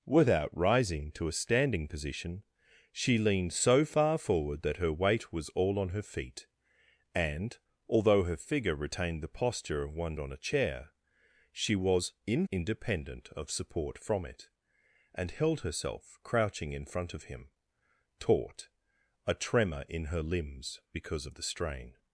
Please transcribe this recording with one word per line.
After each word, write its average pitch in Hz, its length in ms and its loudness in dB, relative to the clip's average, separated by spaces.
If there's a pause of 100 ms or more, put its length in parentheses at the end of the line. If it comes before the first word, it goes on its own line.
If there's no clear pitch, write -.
Without 120 520 6
rising 87 540 2
to - 160 -4
a 78 40 0
standing 117 560 0
position, 78 560 -6 (480)
she - 260 2
leaned 98 360 2
so 135 320 6
far 156 320 2
forward 76 460 0
that 76 140 -2
her 85 140 2
weight 98 400 0
was 80 180 -6
all 98 280 0
on 95 120 -2
her 101 120 -4
feet, - 460 -10 (680)
and, 85 460 -2 (280)
although 104 360 6
her 87 140 -2
figure 113 380 0
retained 78 460 -4
the 78 140 -10
posture - 480 -2
of 73 100 -8
one 80 260 -4
on 67 120 -6
a 67 60 -10
chair, 87 540 -2 (600)
she - 240 0
was 92 380 2 (140)
in 147 240 2
independent 82 800 -4
of - 200 -10
support - 480 -6
from 98 260 -2
it, - 240 -16 (680)
and 90 160 -4
held 156 300 0
herself - 640 -8
crouching 101 500 0
in 71 140 -8
front 90 260 -4
of 78 120 -10
him, 64 260 -14 (680)
taut, - 500 0 (580)
a 87 80 0
tremor 90 540 0
in 82 180 -4
her 80 160 -2
limbs 76 580 -6 (100)
because 76 360 -6
of 69 100 -12
the - 80 -14
strain. 67 520 -8 (200)